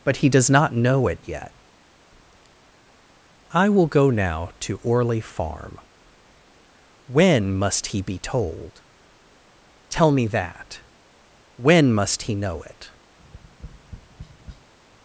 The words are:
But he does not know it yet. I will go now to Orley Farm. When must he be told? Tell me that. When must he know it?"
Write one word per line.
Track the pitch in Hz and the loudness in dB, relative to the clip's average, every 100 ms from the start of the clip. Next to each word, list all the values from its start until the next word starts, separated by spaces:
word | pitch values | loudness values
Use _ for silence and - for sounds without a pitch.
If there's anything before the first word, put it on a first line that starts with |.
But | - 131 | -2 2
he | 143 | 4
does | 135 127 | 4 4
not | 139 156 | 4 2
know | 117 120 135 110 | 0 0 2 0
it | - | -4
yet. | - 76 - _ _ _ _ _ _ _ _ _ _ _ _ _ _ _ _ _ _ _ _ | -10 -12 -12 _ _ _ _ _ _ _ _ _ _ _ _ _ _ _ _ _ _ _ _
I | 165 202 | 0 2
will | 202 165 | 4 4
go | 147 139 | 4 2
now | 110 92 78 87 - | 2 0 -2 -8 -10
to | - 95 | -8 -6
Orley | 117 120 120 113 | 0 0 0 -4
Farm. | - - 80 76 - - - _ _ _ _ _ _ _ _ _ _ _ | -6 -8 -8 -8 -14 -18 -20 _ _ _ _ _ _ _ _ _ _ _
When | - 131 185 135 98 | -2 2 4 4 0
must | 95 98 - - | -2 -2 -4 -6
he | 101 | -6
be | 98 92 | -6 -8
told? | - 131 90 - 78 - _ _ _ _ _ _ _ _ _ _ _ | -6 -4 -4 -8 -16 -20 _ _ _ _ _ _ _ _ _ _ _
Tell | - 160 | 0 2
me | 139 113 | 2 0
that. | 107 87 - - - _ _ _ _ _ _ _ - | -4 -6 -12 -20 -20 _ _ _ _ _ _ _ -2
When | 127 175 139 | 2 4 4
must | 107 98 - | 2 0 -4
he | - | -6
know | 101 101 85 | -6 -6 -8
it?" | - - - - _ _ - - - _ - - - - _ - - - - - _ _ _ _ | -14 -20 -20 -20 _ _ -20 -20 -20 _ -20 -20 -20 -20 _ -20 -20 -20 -20 -20 _ _ _ _